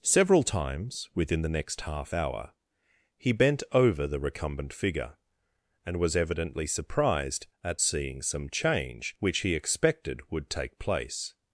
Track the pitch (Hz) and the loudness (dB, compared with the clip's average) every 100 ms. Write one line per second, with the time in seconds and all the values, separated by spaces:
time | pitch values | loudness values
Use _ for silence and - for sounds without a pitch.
0 | - 190 190 180 - 95 69 69 117 - | 4 4 8 6 6 0 -2 -4 -6 -10
1 | - - 80 80 80 78 - - - 73 | -6 -2 0 2 0 -2 -4 -8 -6 -6
2 | 71 87 73 57 - _ _ _ _ _ | -4 -2 -2 -4 -10 _ _ _ _ _
3 | _ _ 131 113 143 147 - 131 127 76 | _ _ -2 4 4 4 2 6 6 4
4 | 71 71 71 - 78 71 69 - 98 76 | -2 -2 -4 -4 -6 -4 -8 -2 -2 -2
5 | 62 - _ _ _ _ _ _ - 87 | -8 -14 _ _ _ _ _ _ -6 0
6 | 87 85 82 82 80 76 78 - - - | 2 2 0 -2 -4 -4 -4 -4 -2 0
7 | 147 78 69 - - _ 87 - - 76 | 2 2 -2 -6 -10 _ -8 -2 0 0
8 | 69 65 - 73 71 - 160 131 64 60 | -4 -6 -6 -6 -6 -2 0 0 -4 -8
9 | - - 98 - 95 78 - - 160 - | -12 -2 0 0 0 0 -2 2 2 2
10 | - 64 - 80 71 - 64 _ - 82 | -8 -8 -6 -8 -6 -6 -8 _ -2 -2
11 | 60 - - _ _ | -4 -10 -10 _ _